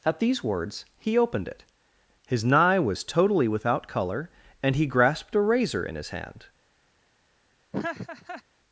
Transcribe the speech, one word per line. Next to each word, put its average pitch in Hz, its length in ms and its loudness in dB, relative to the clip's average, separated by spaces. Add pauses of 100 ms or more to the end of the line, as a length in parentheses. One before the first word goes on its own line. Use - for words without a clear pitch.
At 160 160 0
these 247 240 0
words 98 420 -4 (120)
he 220 180 -2
opened 233 320 2
it; - 160 -14 (640)
his 117 180 -2
nigh 165 360 4
was 107 240 -2
totally 180 440 2
without 113 400 -2
colour, 110 440 -4 (320)
and 135 120 2
he 151 120 0
grasped 127 480 2
a 208 60 4
razor 208 440 0
in 80 80 -8
his 76 160 -8
hand. - 380 -12 (2250)